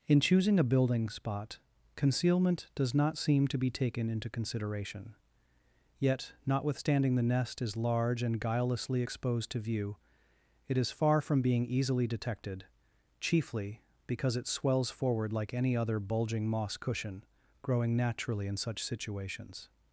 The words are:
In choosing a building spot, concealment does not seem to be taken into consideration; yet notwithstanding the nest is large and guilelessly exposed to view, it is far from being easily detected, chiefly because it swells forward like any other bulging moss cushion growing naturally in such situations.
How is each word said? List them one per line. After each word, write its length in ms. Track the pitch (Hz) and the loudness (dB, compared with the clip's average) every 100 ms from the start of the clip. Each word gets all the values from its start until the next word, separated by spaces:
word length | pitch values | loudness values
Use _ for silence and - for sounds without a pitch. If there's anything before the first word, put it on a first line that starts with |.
| - | 6
In 120 | 147 | 4
choosing 400 | - 185 190 196 | 6 4 6 4
a 60 | |
building 440 | 127 131 127 120 113 | 4 4 4 2 -2
spot, 500 | - - 101 110 - _ _ _ | -4 -6 -6 -8 -16 _ _ _
concealment 720 | - 139 127 175 180 180 175 - | 0 0 2 2 4 2 0 -4
does 180 | - 131 | -4 0
not 240 | 139 151 156 | 2 2 0
seem 280 | - 143 139 | 2 4 4
to 100 | 131 | 2
be 120 | 127 | -2
taken 400 | - - - 113 | 0 -2 -2 -2
into 220 | 110 107 | -2 -4
consideration; 840 | 117 107 113 104 104 98 98 101 - _ _ _ _ _ _ _ _ | -6 -4 -4 -4 -4 -6 -10 -12 -18 _ _ _ _ _ _ _ _
yet 340 | 135 131 - - | 0 0 -6 -8
notwithstanding 720 | - 135 147 135 - 143 135 | -2 0 0 -2 2 2 4
the 100 | 127 | 2
nest 380 | 117 123 123 - | 2 0 -2 -4
is 160 | 117 113 | -6 -2
large 460 | 120 117 117 120 | 0 0 0 0
and 180 | 120 113 | -2 0
guilelessly 600 | 113 117 123 123 - 127 | 0 0 0 -2 -2 -2
exposed 500 | 120 - 131 120 110 | -2 -4 -2 -2 -2
to 80 | 120 | -4
view, 380 | 107 110 101 104 _ _ _ _ _ _ - | -2 -2 -2 -6 _ _ _ _ _ _ -2
it 100 | 127 | 0
is 140 | 120 | 0
far 280 | - 151 151 | 2 2 2
from 220 | - 143 | 2 2
being 240 | 123 120 120 | 4 2 2
easily 400 | 127 131 127 117 | 0 2 0 0
detected, 600 | 113 123 107 104 95 - _ _ _ _ _ | -2 -4 -6 -8 -10 -12 _ _ _ _ _
chiefly 640 | - 170 - 117 101 110 _ _ - | 2 2 2 -6 -6 -10 _ _ -8
because 300 | 123 131 120 | -2 0 -2
it 100 | - | -4
swells 420 | - 139 131 123 | -2 2 2 0
forward 440 | - 131 113 110 | -2 0 0 0
like 200 | 110 107 | -2 -2
any 240 | 123 127 120 | 0 2 2
other 220 | 113 110 | 2 0
bulging 500 | 98 113 113 113 110 | 0 0 0 0 0
moss 280 | 110 104 - | 0 -2 -4
cushion 480 | - 117 107 95 - _ _ _ | -4 -4 -6 -10 -14 _ _ _
growing 360 | - 123 117 117 | -2 2 2 2
naturally 500 | 123 113 - 107 101 | 0 -2 -4 -2 -2
in 100 | 101 | -2
such 240 | - 104 | -4 -6
situations. 880 | - 117 - 101 98 - 101 92 - _ _ | -6 -6 -6 -6 -6 -8 -12 -14 -18 _ _